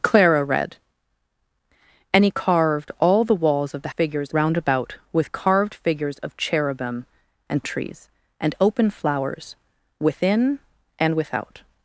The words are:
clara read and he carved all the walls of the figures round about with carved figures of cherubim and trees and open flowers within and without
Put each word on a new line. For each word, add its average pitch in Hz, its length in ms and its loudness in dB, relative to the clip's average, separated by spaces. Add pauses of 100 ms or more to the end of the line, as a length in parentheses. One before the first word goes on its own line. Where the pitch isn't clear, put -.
clara 170 420 4
read 143 340 -4 (1400)
and 196 100 6
he 202 80 2
carved 160 680 0
all 190 240 4
the 226 120 0
walls 147 380 0
of 143 80 -10
the 143 80 -8
figures 147 440 -4
round 156 240 2
about 131 400 -2 (160)
with 160 180 0
carved 196 440 0
figures 147 440 -4
of - 180 -12
cherubim 127 680 -4 (440)
and 139 140 -2
trees - 460 -10 (300)
and 156 200 -2
open 214 300 2
flowers 143 680 -4 (440)
within 214 600 0 (400)
and 160 160 2
without 147 460 -6 (240)